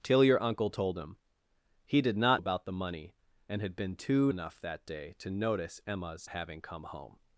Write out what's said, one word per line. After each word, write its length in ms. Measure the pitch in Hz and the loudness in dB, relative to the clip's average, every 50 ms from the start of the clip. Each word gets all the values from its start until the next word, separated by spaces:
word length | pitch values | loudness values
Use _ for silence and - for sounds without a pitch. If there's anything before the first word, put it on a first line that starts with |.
| - | 2
Till 200 | - 127 131 135 | 6 6 8 8
your 180 | 135 127 - | 8 8 6
uncle 280 | 110 117 110 - 110 104 | 4 0 0 0 -2 -2
told 280 | - - 98 95 87 | 0 0 -2 0 -2
him, 200 | 85 78 78 - _ _ _ _ _ _ _ _ _ _ _ _ _ _ | -4 -8 -10 -14 _ _ _ _ _ _ _ _ _ _ _ _ _ _
he 160 | _ - 147 | _ 2 4
did 160 | 131 123 104 | 4 4 2
not 240 | 104 117 123 131 | 4 4 4 4
about 300 | 92 90 101 92 90 _ | 4 2 -2 -2 -2 _
the 60 | 98 | -6
money, 440 | 92 92 92 90 87 78 78 - _ _ _ _ _ _ _ | -4 -4 -4 -4 -6 -8 -10 -16 _ _ _ _ _ _ _
and 140 | - 104 104 | -6 -4 -4
had 140 | 104 92 90 | -4 -4 -4
been 200 | - 101 95 92 | -4 -4 -4 -4
too 380 | - - - 139 139 139 135 | -6 0 2 4 4 4 4
enough 320 | 95 90 82 - - - | 2 -2 -6 -10 -10 -10
that 260 | - 85 80 - _ | -8 -8 -8 -8 _
day 280 | - 82 76 73 78 - _ | -10 -8 -8 -8 -12 -14 _
to 100 | - 95 | -8 -6
notice 500 | 95 101 110 113 110 92 85 85 - - _ | -4 -2 0 0 0 0 -2 -6 -10 -12 _
Emma's 420 | 104 101 95 87 85 80 80 - - | -6 -6 -6 -6 -8 -10 -12 -14 -10
having 320 | - 87 85 80 80 82 | -8 -8 -8 -8 -10 -14
come 220 | - - 87 82 76 | -12 -12 -12 -12 -12
home. 340 | - - 76 69 52 - _ _ _ _ | -12 -12 -12 -12 -14 -18 _ _ _ _